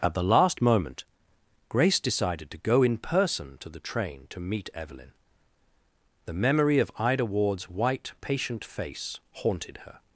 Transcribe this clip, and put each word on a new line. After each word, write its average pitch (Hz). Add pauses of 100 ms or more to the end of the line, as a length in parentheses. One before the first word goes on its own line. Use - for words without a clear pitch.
At 85
the 90
last 120
moment 101 (640)
Grace 160
decided 90
to -
go 120
in 120
person 113
to -
the 80
train 76
to -
meet 95
Evelyn. 69 (1120)
The 85
memory 143
of 117
Ida 123
Ward's 101
white 117
patient 131
face - (120)
haunted -
her. - (140)